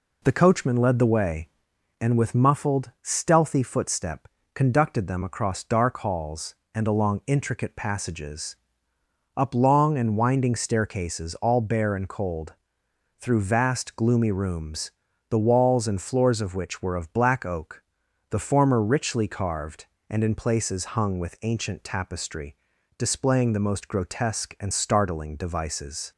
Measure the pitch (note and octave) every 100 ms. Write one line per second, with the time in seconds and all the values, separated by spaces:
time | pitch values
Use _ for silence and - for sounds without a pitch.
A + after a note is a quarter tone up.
0 | _ _ C3 - F3 F#3 C#3 A#2+ B2 B2
1 | A#2+ A2 F#2 D#2+ D#2+ _ _ _ _ _
2 | A2+ A#2 A2+ B2 C3 C#3+ D3+ C3+ B2+ _
3 | - - - E3 D#3 C#3+ B2 B2+ - -
4 | F2 D2 _ _ _ - C3 C3+ D3+ -
5 | F2+ F2+ F#2 - G#2 F2+ - A2+ B2 -
6 | G#2+ F2 D2+ D#2+ - _ _ A2 A2 G#2+
7 | G#2 G2+ - C#3 - B2 - - A2 G2+
8 | - D2+ D2 D2+ - - _ _ _ _
9 | _ _ _ - C3+ A#2+ C3 C#3+ D3+ D3
10 | A#2 G#2 A#2+ C3+ B2 A#2 - A2+ G#2+ G#2
11 | E2+ - E2 - A2+ B2 G#2+ A2+ G#2+ G2
12 | F#2+ - F#2+ E2 D#2+ _ _ _ _ _
13 | _ _ B2+ A2+ F#2+ A2+ B2+ B2 - -
14 | A2+ A#2+ A2+ F#2+ F#2+ E2+ D#2 D2+ - _
15 | _ _ _ A2+ A2 B2 B2+ B2+ A2 G2
16 | - B2+ B2+ A2 G2+ F#2+ F2 - F#2+ F2+
17 | E2 A#2 B2 C3 - E2+ D#2 - _ _
18 | _ _ _ G#2 - C#3+ C#3 A#2+ G#2 D3
19 | - A#2+ G#2 - F#2 D#2+ D2+ - - _
20 | _ G#2+ A2 G#2 A#2+ A#2 - F#2+ - -
21 | G#2 F#2 F2 - A2 A2+ - F#2+ - G2
22 | F#2 F2 - E2 D2 - _ _ _ _
23 | A#2+ - C3+ C3 B2 G#2 G#2 G2+ - G2+
24 | F2+ - F2+ - - - G2+ - - G#2+
25 | F#2+ D#2+ D2+ D2+ F2 E2 D#2+ - C#2+ C#2+
26 | -